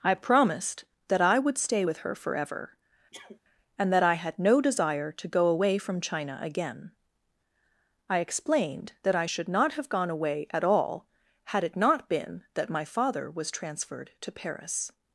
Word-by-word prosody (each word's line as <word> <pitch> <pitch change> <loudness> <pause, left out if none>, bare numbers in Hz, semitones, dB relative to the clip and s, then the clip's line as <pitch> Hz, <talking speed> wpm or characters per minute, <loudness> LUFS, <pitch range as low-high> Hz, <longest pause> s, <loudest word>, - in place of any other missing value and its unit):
I 190 - +5
promised 250 +9 +3 0.2
that 190 -2 +2
I 180 +8 +7
would 280 0 0
stay 210 -9 +2
with 160 -3 -1
her - - -5
forever, - - -6 1.0
and 195 -2 +1
that 185 -1 +6
I 170 -1 +6
had 165 0 -7
no 220 +9 +6
desire 155 - 0
to 180 - -10
go 175 -1 +3
away 190 +4 +3
from 195 -2 -4
China 150 -6 -4
again. 160 -3 -6 1.2
I 185 - +2
explained 275 - -1
that 190 -1 +3
I 170 -1 +1
should 170 +1 -3
not 210 +12 +3
have 300 -2 -7
gone 180 -4 0
away 150 -2 -3
at 160 - -2
all 205 +4 +2 0.4
had 200 -3 -1
it 170 +3 -3
not 295 +11 +3
been - - -4
that - - -2
my 155 -1 -3
father 245 - -2
was 160 -1 -5
transferred 155 -4 -7
to - - -8
Paris. - - -5
180 Hz, 170 wpm, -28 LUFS, 165-210 Hz, 1.2 s, I